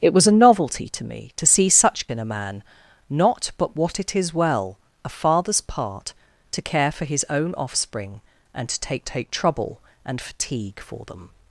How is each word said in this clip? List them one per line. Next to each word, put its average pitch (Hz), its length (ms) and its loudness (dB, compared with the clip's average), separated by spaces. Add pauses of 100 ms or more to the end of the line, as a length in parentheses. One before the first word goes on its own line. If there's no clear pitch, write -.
It 165 120 4
was 185 120 6
a 214 60 6
novelty 214 580 6
to - 140 -10
me 113 340 -12
to - 80 -6
see 190 240 6
such - 400 4
in 117 80 -4
a 113 60 -6
man, 101 380 -6 (480)
not 170 480 0
but - 180 -2
what 165 240 -2
it 190 160 -6
is 180 160 -2
well 135 460 0 (260)
a - 40 -8
father's 175 520 0
part - 540 -8 (380)
to - 100 -8
care 147 300 0
for - 120 -8
his 143 240 -4
own 151 260 -2
offspring, 104 680 -8 (340)
and 131 140 -8
to - 120 -6
take - 240 -6
take - 260 -8
trouble - 520 -2 (240)
and 131 160 -6
fatigue - 580 -8
for - 260 -14
them. 87 240 -16 (220)